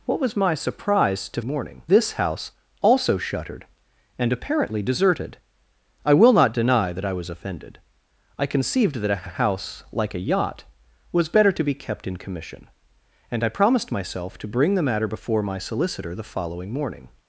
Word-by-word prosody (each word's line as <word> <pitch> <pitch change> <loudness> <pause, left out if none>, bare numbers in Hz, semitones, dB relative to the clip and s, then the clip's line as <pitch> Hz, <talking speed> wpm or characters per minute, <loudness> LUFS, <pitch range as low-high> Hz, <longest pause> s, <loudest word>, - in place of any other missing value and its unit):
What - - -1
was 255 -7 -1
my 190 -5 +2
surprise 140 - 0
to 120 - -4
morning 125 - -5
this - - +5
house - - -2 0.3
also - - +5
shuttered - - -6 0.5
and 120 -1 0
apparently 270 - -1
deserted! 175 - +1 0.7
I 145 - +5
will 235 +10 +9
not 120 - +6
deny 115 -6 +2
that 95 +3 -5
I 95 - -1
was 90 -1 -6
offended; 85 0 -10 0.6
I 140 - -1
conceived 145 - +1
that 105 -3 -1
a 95 -2 -4
a 90 0 -8
house, 95 -10 -1
like 105 -1 -2
a 90 - -4
yacht, - - -1 0.4
was 170 -2 +1
better 210 -2 +7
to 160 - -2
be 145 -1 0
kept 115 -6 -8
in 95 -1 -5
commission; 85 -5 -10 0.6
and 120 -1 -2
I 115 -1 -1
promised 225 +4 +3
myself 95 -1 -5
to 105 - -9
bring 145 +11 +3
the 185 - +2
matter 110 -6 0
before 110 0 -2
my 95 -2 -4
solicitor 85 -2 -3
the 105 +2 -10
following 90 +2 -6
morning. 120 - -5
115 Hz, 175 wpm, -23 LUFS, 95-155 Hz, 0.7 s, will